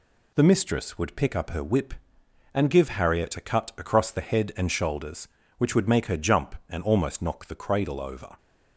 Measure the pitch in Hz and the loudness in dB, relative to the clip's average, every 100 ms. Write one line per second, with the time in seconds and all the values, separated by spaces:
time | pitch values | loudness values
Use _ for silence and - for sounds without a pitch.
0 | _ _ _ - 156 190 - 71 - - | _ _ _ 4 6 6 2 -4 -6 -6
1 | 85 - 139 87 - 87 73 131 139 - | -6 -2 -2 -2 -4 -6 0 0 0 -12
2 | _ _ _ _ _ 135 143 175 160 - | _ _ _ _ _ 0 4 4 4 0
3 | 85 85 85 - - 113 - - - 110 | 0 0 -2 -8 -4 -4 -4 -14 2 2
4 | - - - 113 101 - 90 - 85 73 | 2 -8 -2 0 0 -2 -2 0 -2 -4
5 | 76 - - _ _ _ 123 120 101 120 | -8 -12 -18 _ _ _ 0 2 4 2
6 | - 85 85 98 67 - _ 82 92 107 | 2 -2 2 2 0 -14 _ -6 2 2
7 | 73 - 87 - - - - 101 82 69 | 2 -4 -6 -6 -12 -14 -2 -2 -2 -6
8 | 67 65 - - _ _ _ | -10 -12 -16 -20 _ _ _